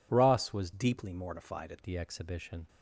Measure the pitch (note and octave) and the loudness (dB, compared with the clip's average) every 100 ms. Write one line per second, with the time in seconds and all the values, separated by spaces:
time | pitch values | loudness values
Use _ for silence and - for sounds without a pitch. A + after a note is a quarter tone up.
0 | _ A#2 C3 B2+ - G2+ F2+ F#2+ B2 A#2 | _ 6 8 6 2 -4 -4 0 0 0
1 | G2+ F2+ F2+ E2+ - D#2+ E2 E2 - F2 | -6 -6 -6 -8 -8 -10 -10 -10 -6 -4
2 | E2 - F2 F2 - E2+ D#2+ _ | -4 -8 -6 -6 -6 -12 -12 _